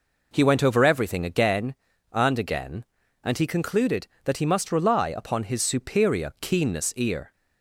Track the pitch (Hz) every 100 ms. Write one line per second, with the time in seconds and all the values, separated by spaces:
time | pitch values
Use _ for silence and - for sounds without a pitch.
0 | _ _ _ - 139 139 139 120 139 143
1 | 104 92 87 87 113 98 123 135 _ _
2 | _ 110 127 123 101 73 65 87 - _
3 | _ _ - 127 160 170 - 202 247 110
4 | - _ - 135 156 190 - 165 190 226
5 | 82 80 - 113 104 120 - 131 - 202
6 | 214 101 76 _ - 180 139 80 - -
7 | 120 80 65 _ _ _